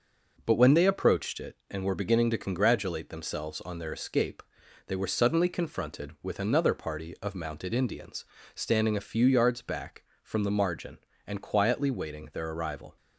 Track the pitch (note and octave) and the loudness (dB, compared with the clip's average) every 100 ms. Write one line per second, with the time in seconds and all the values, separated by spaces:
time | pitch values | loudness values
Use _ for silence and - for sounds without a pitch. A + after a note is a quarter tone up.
0 | _ _ _ _ - G#2 B2 D#3 F#3+ F#3+ | _ _ _ _ 0 6 6 6 4 4
1 | A#2+ F2 - - D2 - _ G2 F#2+ F#2 | 2 2 -2 -8 -10 -12 _ -4 -2 -2
2 | F#2+ A#2 A#2+ A2 - F2 G#2+ A#2+ F#2+ E2 | 2 2 2 -2 -4 0 2 2 0 -6
3 | D#2 E2 - D#2+ D#2 - - E2+ E2 D#2 | -8 -8 -6 -6 -6 -8 -8 -6 -6 -8
4 | - C#3+ E2 - - _ - - - F#2+ | -4 -2 -2 -6 -20 _ -20 -20 -6 -4
5 | F#2+ - A#2+ E3 F3 F3 D#3 - D3+ - | -2 2 2 4 0 0 -4 -4 -6 -6
6 | D#2 - F2+ F2+ G2+ C#3+ E3+ - - D#2 | -10 -6 -8 -4 2 2 2 0 -4 -6
7 | E2 - G2+ F2+ D#2 D#2+ F#2 A#2 B2 D2 | -8 -8 -8 -6 -6 -6 -2 0 0 -2
8 | - - - - - - - A2 A2 G#2+ | -10 -12 -14 -20 -20 -10 0 2 4 0
9 | - A2+ B2+ B2+ A#2+ A#2+ - D#2 C#2+ - | -2 4 6 6 4 0 -6 -6 -8 -14
10 | _ _ - G#2+ G2+ G#2 G2 E2+ - - | _ _ -6 -2 0 2 0 -2 -8 -14
11 | _ _ - G2+ - G#2 G#2 - C#3 G#2+ | _ _ -8 -8 0 2 4 2 0 -2
12 | D#2 D2 D2+ E2+ D#2+ D#2+ D#2+ E2 F#2+ _ | -4 -6 -8 -6 -4 -2 -4 -6 -12 _
13 | _ | _